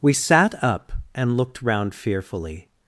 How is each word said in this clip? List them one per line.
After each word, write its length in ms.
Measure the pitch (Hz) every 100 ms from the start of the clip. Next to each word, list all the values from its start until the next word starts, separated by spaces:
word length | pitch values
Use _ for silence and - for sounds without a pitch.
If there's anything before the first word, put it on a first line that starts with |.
We 100 | 147
sat 420 | 139 - 165 208 -
up 280 | 123 98 - - -
and 240 | - 123 120
looked 240 | 127 -
round 320 | 120 104 101
fearfully. 760 | - 117 98 92 95 82 80 _ _